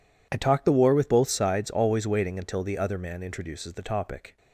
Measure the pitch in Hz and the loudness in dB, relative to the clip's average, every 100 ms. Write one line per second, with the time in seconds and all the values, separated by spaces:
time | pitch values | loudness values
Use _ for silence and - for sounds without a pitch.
0 | _ _ _ - 135 139 - 135 127 143 | _ _ _ -2 2 2 4 6 6 4
1 | 139 120 131 - 98 98 104 - 113 110 | 4 4 4 0 0 0 -2 0 2 0
2 | 107 104 92 92 90 98 95 98 98 95 | 0 0 -2 -6 -6 -4 -4 -2 -2 -4
3 | 90 87 92 90 85 73 85 85 - 107 | -6 -8 -10 -8 -10 -10 -12 -12 -6 -6
4 | 90 64 - _ _ | -6 -10 -14 _ _